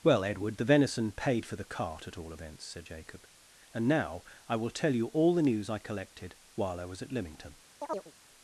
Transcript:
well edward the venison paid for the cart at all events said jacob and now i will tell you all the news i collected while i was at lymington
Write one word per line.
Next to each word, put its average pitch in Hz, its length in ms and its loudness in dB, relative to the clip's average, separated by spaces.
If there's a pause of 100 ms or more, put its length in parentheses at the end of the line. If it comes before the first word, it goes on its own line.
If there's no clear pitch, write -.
well 127 200 6
edward 101 340 -2
the 120 80 -2
venison 127 460 6
paid 117 340 0
for - 100 -8
the 101 80 -10
cart 82 440 -6
at 92 100 -12
all 82 160 -10
events 76 320 -14
said 82 220 -14
jacob - 420 -16 (480)
and 117 140 2
now 90 340 0 (240)
i 120 80 0
will 113 160 -2
tell 147 240 2
you 117 140 2
all 165 260 4
the 170 80 4
news 110 260 2
i 107 100 -2
collected 95 580 -8 (180)
while 92 240 -2
i 90 60 -6
was 92 180 -10
at - 80 -12
lymington 82 460 -8 (880)